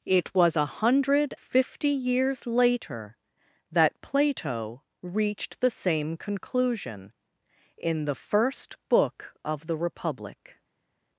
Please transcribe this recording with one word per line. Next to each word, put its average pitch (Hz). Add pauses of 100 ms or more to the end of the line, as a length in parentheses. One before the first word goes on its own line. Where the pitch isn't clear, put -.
It 185
was 170
a 147
hundred 277
fifty -
years 262
later 233 (560)
that 165
Plato 131 (200)
reached 208
the 254
same 160
conclusion 202 (640)
in 160
the 143
first - (120)
book - (100)
of 151
the 160
Republic. 151 (600)